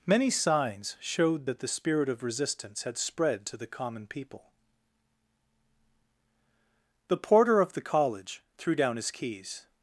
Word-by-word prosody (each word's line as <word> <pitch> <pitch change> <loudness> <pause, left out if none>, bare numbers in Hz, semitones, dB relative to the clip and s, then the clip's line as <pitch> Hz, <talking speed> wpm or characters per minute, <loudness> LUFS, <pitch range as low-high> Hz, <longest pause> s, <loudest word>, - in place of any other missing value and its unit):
Many 230 +8 +4
signs 135 - +1
showed 160 -5 0
that 130 -2 -4
the 130 - -7
spirit 155 0 0
of 125 -2 -4
resistance 120 -3 -4
had 120 -1 -8
spread 150 - -1
to - - -7
the 115 -1 -11
common 115 -4 -9
people. 135 +2 -13 2.6
The 180 - +2
porter 220 +3 +6
of 185 -1 +3
the - - -6
college 120 -11 -1
threw 165 -2 -1
down 130 -6 +1
his 110 - -3
keys. 100 -6 -9
135 Hz, 140 wpm, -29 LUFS, 115-165 Hz, 2.6 s, porter